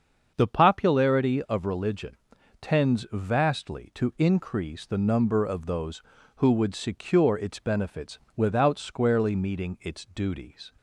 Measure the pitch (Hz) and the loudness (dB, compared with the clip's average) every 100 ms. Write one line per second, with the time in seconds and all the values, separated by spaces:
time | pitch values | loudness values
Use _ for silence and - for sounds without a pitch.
0 | _ _ _ - 120 - 175 196 185 139 | _ _ _ 0 0 6 4 6 2 4
1 | 135 135 127 131 - 107 95 92 104 104 | 4 2 2 -2 -2 -2 -2 -2 -4 -4
2 | - - _ _ _ _ - 151 139 117 | -10 -14 _ _ _ _ -2 2 2 0
3 | 117 101 95 120 156 139 - 67 60 - | -2 -8 -2 0 0 -2 -8 -12 -12 -4
4 | 123 - 160 185 - 113 80 80 - 101 | -4 0 2 2 -2 -6 -6 -10 -6 -2
5 | 101 117 117 107 104 92 82 87 80 - | 2 2 2 2 0 -4 -4 -4 -4 -10
6 | _ - - _ 131 113 107 - - - | _ -20 -20 _ 2 4 0 -2 -10 -10
7 | - 180 147 107 104 - - 104 95 - | 0 4 4 0 -6 -6 -4 -2 -4 -8
8 | 73 - _ - 110 113 143 147 - - | -14 -18 _ -2 0 2 2 0 -10 0
9 | 120 117 110 98 98 95 90 92 90 85 | 2 2 2 0 -2 -4 -6 -8 -10 -10
10 | - - 98 80 64 - - _ | -14 -6 -4 -4 -12 -20 -20 _